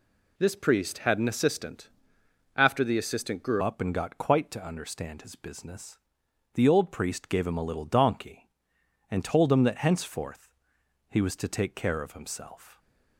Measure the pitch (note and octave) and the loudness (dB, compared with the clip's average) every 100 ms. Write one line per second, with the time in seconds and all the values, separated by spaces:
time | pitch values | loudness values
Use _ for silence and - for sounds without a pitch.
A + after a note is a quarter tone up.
0 | _ _ _ _ G3 G3 - G#2+ F2+ - | _ _ _ _ 0 2 2 4 2 -2
1 | B2 G#2 A#2 - D#3 - - - - _ | 0 2 0 2 0 0 -12 -14 -20 _
2 | _ _ _ _ _ - C3+ - A#2+ A2+ | _ _ _ _ _ 2 2 4 0 0
3 | - A2+ - F#2+ - G#2+ F#2+ - F2+ F2 | 0 -6 -4 -6 -2 0 0 -2 -2 -2
4 | E2+ - - C#3+ - G#2+ F#2 D#2+ D2 - | -4 -6 2 2 2 -12 -10 -12 -12 -10
5 | E2+ D2+ - - D2+ C#2+ - F2+ - - | -10 -10 -16 -16 -14 -14 -14 -14 -16 -20
6 | _ _ _ _ _ - B2 F#3 F3+ - | _ _ _ _ _ 2 4 4 2 -2
7 | F2+ F2 - F#2 F2 E2+ E2 D#2+ D2+ A#2+ | -4 -4 -2 0 0 -2 -4 -6 0 4
8 | C3+ F#2+ - - _ _ _ _ _ _ | 4 0 -12 -20 _ _ _ _ _ _
9 | _ G2 - D#3 D#3 C3+ B2 - D#3 F3 | _ -4 2 2 4 4 4 2 0 0
10 | - - C#2+ - _ _ _ _ _ _ | -2 -8 -10 -12 _ _ _ _ _ _
11 | _ A2 F#2 - - - G2 - F#2+ D#2+ | _ 0 0 -2 -6 -2 -4 -2 -4 -4
12 | C#2+ D2+ D2+ - D2+ - - _ _ _ | -6 -12 -12 -12 -14 -20 -20 _ _ _
13 | _ | _